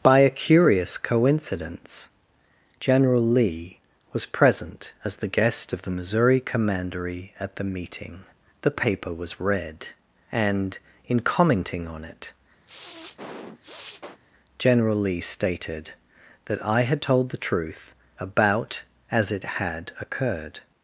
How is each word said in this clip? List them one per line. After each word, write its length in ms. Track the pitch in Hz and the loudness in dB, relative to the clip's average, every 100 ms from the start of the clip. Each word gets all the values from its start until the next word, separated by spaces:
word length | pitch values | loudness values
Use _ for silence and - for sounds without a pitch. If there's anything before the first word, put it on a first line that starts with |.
By 180 | 135 135 | 8 8
a 100 | 135 | 6
curious 640 | - - 160 170 95 87 - | 2 4 6 6 4 0 -4
coincidence 1120 | - 117 123 151 - 85 80 - - - - _ _ _ _ _ _ _ | 0 2 2 2 -2 -6 -6 -10 -8 -8 -8 _ _ _ _ _ _ _
General 420 | - 131 135 123 | 2 4 6 4
Lee 560 | 117 123 107 82 90 - _ _ _ | 4 4 2 0 -10 -16 _ _ _
was 120 | 117 | -6
present 680 | - - 139 107 82 85 - - | -6 6 6 6 -6 -12 -18 -10
as 140 | 107 - | -8 -6
the 100 | 101 | -2
guest 460 | 104 113 - - | 2 2 0 -4
of 80 | 92 | -6
the 100 | - | -4
Missouri 480 | 92 90 107 123 131 | -6 -2 2 4 2
Commandery 920 | 131 120 107 95 90 90 90 90 95 - | 0 -2 0 0 -4 -6 -6 -8 -12 -10
at 200 | 101 - | -10 -6
the 80 | |
meeting 580 | 98 92 87 - 87 87 - _ _ _ | -6 -4 -8 -10 -12 -14 -20 _ _ _
the 100 | 147 | -2
paper 420 | - 120 95 92 | 0 0 0 -4
was 280 | 82 85 - | -8 -8 -4
read, 460 | 95 98 82 80 - - _ _ _ | -2 -2 -4 -12 -16 -18 _ _ _
and, 460 | 117 104 98 95 - _ _ - | 0 0 0 -2 -6 _ _ -2
in 120 | 123 | 0
commenting 680 | - - 170 104 87 90 | 0 2 4 4 -2 -6
on 200 | 82 80 | -8 -10
it, 260 | 80 - - _ _ _ _ - - 330 330 - - - - - - - - - - - _ _ _ - | -12 -14 -18 _ _ _ _ -18 -16 -16 -16 -16 -14 -14 -16 -18 -20 -16 -16 -16 -18 -20 _ _ _ 0
General 380 | 127 120 110 104 | 4 4 4 2
Lee 260 | 101 87 | 0 0
stated 720 | - - 95 87 - 80 78 - _ _ - _ - | -4 -2 -2 -2 -6 -8 -12 -20 _ _ -20 _ -6
that 180 | 104 104 | -4 2
I 160 | 110 | 2
had 220 | 120 147 | 2 -2
told 300 | - 127 127 | 2 2 2
the 60 | - | -6
truth 560 | - 92 80 - - _ _ - | -2 -2 -2 -10 -20 _ _ -12
about 640 | 92 104 104 104 131 - - _ _ | -2 2 4 2 -2 -10 -12 _ _
as 220 | 117 101 | 0 0
it 100 | 101 - - | -4 -6 -6
had 320 | 92 80 85 - | -6 -6 -12 -14
occurred. 640 | - - 131 85 76 - _ _ | -12 -4 -4 -4 -8 -16 _ _